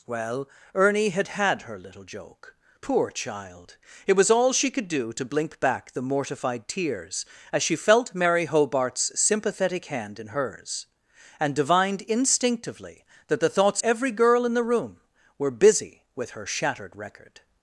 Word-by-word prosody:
Well, 120 +4 -6 0.2
Ernie 205 +2 +4
had 200 +1 -2
had 200 -2 0
her 110 -4 -13
little 95 +1 -19
joke. 90 - -17 0.3
Poor - - -1
child! 90 -3 -10 0.3
it 195 - +6
was 195 +1 +5
all 245 +3 +5
she 270 +1 +3
could 265 -6 -5
do 130 -9 -4
to 135 +4 -6
blink 150 +4 -4
back - - -1
the - - -7
mortified 130 -3 -4
tears - - -5 0.3
as - - +1
she 165 - +2
felt 215 - +3
Mary 170 -1 +2
Hobart's 140 -4 +1
sympathetic 190 -4 +1
hand 105 -2 -8
in 110 - -12
hers, - - -6 0.5
and 150 -3 -1
divined 185 +7 +2
instinctively 240 +1 0 0.2
that 150 - 0
the 160 - +3
thoughts 200 +2 +2
every 240 +3 0
girl 235 +2 +4
in 235 - -1
the 240 0 +1
room 225 - -2 0.4
were 140 0 -1
busy 425 - +4
with - - -7
her - - -13
shattered - - -4
record. - - -17
175 Hz, 160 wpm, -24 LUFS, -, 0.5 s, it